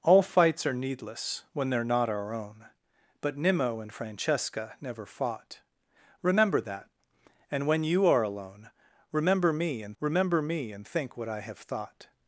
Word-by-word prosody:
All 185 +4 +10
fights 175 -4 +4
are - - +2
needless, 130 +1 -4
when 135 -2 -1
they're 120 -2 +1
not 120 0 +2
our 105 0 -3
own, 110 0 -9 0.6
But 145 -1 -2
Nimmo 145 -9 +2
and 105 -1 -11
Francesca 110 -2 -2
never - - -8
fought. - - -6 0.6
Remember 195 +3 +4
that; 100 -3 -9 0.6
and 140 0 -1
when 155 +1 +3
you 180 +4 +4
are 125 -8 +6
alone, 100 +1 -8 0.4
Remember 175 +3 +4
me 155 -7 -2
and 105 0 -12
Remember 170 +3 +2
me 150 -7 -3
and 105 +1 -13
think 150 -4 -4
what 115 -2 -6
I 110 -1 -4
have 105 -2 -10
thought. - - -9
130 Hz, 160 wpm, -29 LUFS, 110-165 Hz, 0.6 s, All